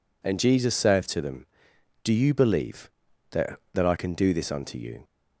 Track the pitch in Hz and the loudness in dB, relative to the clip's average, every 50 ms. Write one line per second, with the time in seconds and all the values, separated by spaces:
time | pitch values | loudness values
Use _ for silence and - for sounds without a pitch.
0 | _ _ _ _ - 95 98 90 - 123 131 127 123 120 - - - 107 98 95 | _ _ _ _ -4 -4 -2 2 2 2 2 4 2 0 -2 2 4 4 4 4
1 | 90 - - 87 71 71 67 65 - _ _ _ _ _ _ _ _ _ _ _ | 2 -2 -6 -6 -6 -6 -8 -10 -14 _ _ _ _ _ _ _ _ _ _ _
2 | _ - 110 110 131 143 139 127 135 113 95 76 64 55 - - - - _ _ | _ 0 0 2 2 0 4 4 4 4 4 0 -2 -4 -10 -16 -20 -20 _ _
3 | _ _ _ _ _ _ - 85 - - - - _ _ - 95 87 87 87 - | _ _ _ _ _ _ -2 -2 -2 -2 -6 -14 _ _ -2 0 2 2 2 0
4 | - 90 87 - 98 95 87 80 78 - 76 71 69 - - 62 57 58 57 57 | -4 -8 -2 2 2 2 2 0 -4 -4 -6 -8 -8 -10 -12 -12 -12 -12 -14 -14
5 | - _ _ _ _ _ _ _ | -18 _ _ _ _ _ _ _